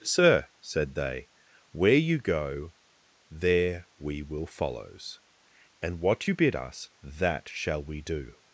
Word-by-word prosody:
"Sir," - - +6
said 70 -3 -3
they, 65 -2 -4 0.4
"where 90 - +6
you 160 +2 +4
go, 75 - -3 0.6
there 90 +1 +1
we 75 -1 -6
will 75 +2 -7
follows, - - -7 0.6
and 85 +1 -5
what 90 - +1
you 195 - +2
bid 165 -8 +4
us, - - -8
that 70 +2 -2
shall 75 -1 -3
we 75 0 -10
do." 75 -5 -7
80 Hz, 135 wpm, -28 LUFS, 75-90 Hz, 0.6 s, Sir